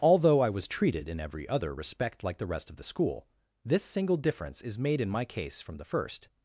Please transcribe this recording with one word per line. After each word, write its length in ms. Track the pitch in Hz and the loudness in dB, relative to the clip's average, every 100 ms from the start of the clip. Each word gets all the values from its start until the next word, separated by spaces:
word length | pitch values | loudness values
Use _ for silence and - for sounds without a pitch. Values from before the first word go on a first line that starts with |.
Although 360 | 156 180 160 147 | 8 8 8 6
I 100 | 120 | 4
was 180 | 98 - | 0 -4
treated 400 | - 202 80 73 | 2 2 2 -4
in 120 | 82 | -6
every 280 | 78 78 73 | -6 -8 -4
other 280 | 135 78 | -2 -2
respect 500 | 69 78 - 120 - | -2 -4 -2 -6 -4
like 160 | 95 87 | -6 -4
the 80 | 95 | -4
rest 240 | 80 - | -4 -6
of 60 | 78 | -10
the 80 | |
school, 440 | - - 151 60 _ _ _ _ | -8 -2 -2 -2 _ _ _ _
this 180 | 113 180 | -2 0
single 320 | - 196 190 | 0 0 0
difference 460 | 170 151 - - - | 2 0 -2 -8 -8
is 160 | 120 104 | -8 -4
made 240 | 143 147 | 0 0
in 80 | 101 | 0
my 160 | 107 | -2
case 340 | 123 - 76 - | -4 -6 -6 -8
from 200 | - 80 | -8 -12
the 80 | 73 | -4
first. 420 | 160 73 - - _ | -4 -4 -10 -14 _